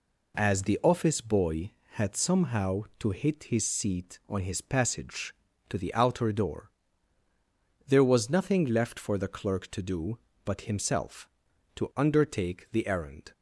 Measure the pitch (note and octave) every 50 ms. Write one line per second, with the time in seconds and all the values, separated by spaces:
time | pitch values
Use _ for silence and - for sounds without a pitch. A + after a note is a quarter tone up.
0 | _ _ _ _ _ _ _ - G#2 G#2 G2+ F#2+ G2+ - G2+ - - D#3+ F3 -
1 | - D#3+ D3 - - G#2+ A2 G2+ F2+ E2 D#2+ D#2+ F2 G#2+ _ _ _ _ - -
2 | G#2+ G2 - - - - F3+ F#3+ F3 B2 A#2 G#2+ G2 F#2+ F#2+ G2+ G#2+ - - _
3 | - A2+ F#2 - - D3 D3 - - - B2 A2 - - - - - G#2 F#2 F2+
4 | F#2 _ - - _ - G#2 G2+ F2+ F#2 F#2 - - _ C#3+ C3 B2 - - -
5 | C2+ B1 - - - - - _ _ _ _ _ _ _ - F#2+ F#2 - - A2+
6 | A#2+ B2+ B2 - A#2+ A2 G#2 G#2+ G2+ D#2+ D2+ - - _ _ _ _ _ _ _
7 | _ _ _ _ _ _ _ _ _ _ _ _ _ _ _ _ _ - C#3 C#3
8 | C3+ B2+ B2+ A#2+ A2 A#2 D3+ F#3 F#3+ - G3+ F#3 E3 B2+ A2+ A2+ A#2 - - -
9 | - - G#2 F#2+ F#2+ F#2 - - - G#2 F#2+ F#2 - - - - F2+ F#2 F#2 E2+
10 | D#2+ F#2+ A2+ - _ _ _ _ _ - A#2 - - - G#2 G2 - - C#3 E2+
11 | A#1 - - - - _ _ _ _ _ _ _ _ _ _ - - - _ -
12 | C#3+ D3+ D3 D3+ D3 - - G#2 F#2 F2 F2+ - - _ - A2 - G2+ G2 F2
13 | D#2+ C#2+ C#2 D#2+ _ - _ _